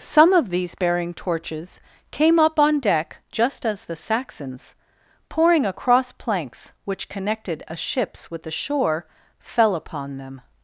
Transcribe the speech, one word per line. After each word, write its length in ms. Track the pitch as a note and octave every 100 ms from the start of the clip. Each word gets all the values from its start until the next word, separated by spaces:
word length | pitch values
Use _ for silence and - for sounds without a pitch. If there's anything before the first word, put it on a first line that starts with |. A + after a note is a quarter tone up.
Some 300 | - - E4
of 160 | F#4 A3
these 240 | F3 F3+
bearing 420 | - F3 F3 E3+
torches 680 | E3+ - E3 - D#3 F3 - _ _ _
came 300 | - D#4 E4
up 180 | D#4 D#4
on 220 | D4 D4+
deck 380 | A#3 D#3+ E3 - _
just 340 | - B3 - A#3
as 180 | G3+
the 140 | - E3
Saxons, 760 | - A3+ C4 - C3+ B2+ - _ _ _ _ _ _
pouring 380 | - E4 E4 A3
across 480 | - - B3 B3+
planks 580 | - - F#3+ C3+ - - _ -
which 240 | F#3+ -
connected 540 | G3+ G3 G#3+ - E3 -
a 80 | E3
ships 560 | - C4 - - -
with 120 | E3
the 60 | D#3
shore, 560 | - - C#4+ F#3+ D#3 - _ _ _
fell 360 | - - A3 F3
upon 400 | - D3+ C#3 C3+
them. 240 | C3+ C3+ _ _